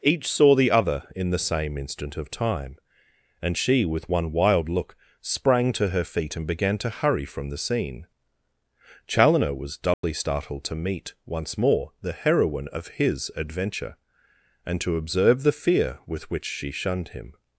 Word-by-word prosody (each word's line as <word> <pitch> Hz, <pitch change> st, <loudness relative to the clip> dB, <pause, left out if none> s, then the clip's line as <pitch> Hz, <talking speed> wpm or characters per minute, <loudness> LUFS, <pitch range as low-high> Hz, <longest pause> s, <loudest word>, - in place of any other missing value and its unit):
Each 145 Hz, -1 st, +3 dB
saw 145 Hz, -2 st, +8 dB
the 130 Hz, -2 st, +5 dB
other 95 Hz, -11 st, +3 dB
in 95 Hz, -1 st, -2 dB
the 90 Hz, 0 st, 0 dB
same 80 Hz, -5 st, -1 dB
instant 70 Hz, +1 st, -7 dB
of 75 Hz, -1 st, -7 dB
time; 80 Hz, -, -3 dB, 0.6 s
and 85 Hz, 0 st, -2 dB
she, 130 Hz, -1 st, +4 dB
with 80 Hz, -3 st, -3 dB
one 85 Hz, -2 st, 0 dB
wild 85 Hz, -1 st, +3 dB
look, 90 Hz, +1 st, -3 dB, 0.2 s
sprang 125 Hz, -2 st, +2 dB
to 105 Hz, -3 st, +1 dB
her 90 Hz, -2 st, 0 dB
feet 80 Hz, -1 st, -4 dB
and 80 Hz, -1 st, -6 dB
began 95 Hz, +5 st, 0 dB
to 110 Hz, +4 st, -3 dB
hurry 140 Hz, -, 0 dB
from 70 Hz, 0 st, -8 dB
the 70 Hz, -, -7 dB
scene. 75 Hz, -, -3 dB, 1.0 s
Challoner 70 Hz, -, +5 dB
was 70 Hz, +1 st, -8 dB
doubly -, -, -1 dB
startled 70 Hz, -1 st, -4 dB
to -, -, -3 dB
meet 90 Hz, +2 st, -5 dB
once 80 Hz, -2 st, -6 dB
more -, -, +2 dB
the -, -, -4 dB
heroine 70 Hz, +1 st, +1 dB
of -, -, -8 dB
his -, -, -1 dB
adventure, 90 Hz, +6 st, -5 dB, 0.7 s
and 90 Hz, 0 st, -3 dB
to 85 Hz, -1 st, -1 dB
observe 95 Hz, -, +3 dB
the 150 Hz, -, +6 dB
fear 175 Hz, +4 st, +1 dB
with 80 Hz, -2 st, -8 dB
which -, -, -4 dB
she 70 Hz, -, -5 dB
shunned 90 Hz, +3 st, -3 dB
him. -, -, -14 dB
85 Hz, 170 wpm, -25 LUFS, 75-105 Hz, 1.0 s, saw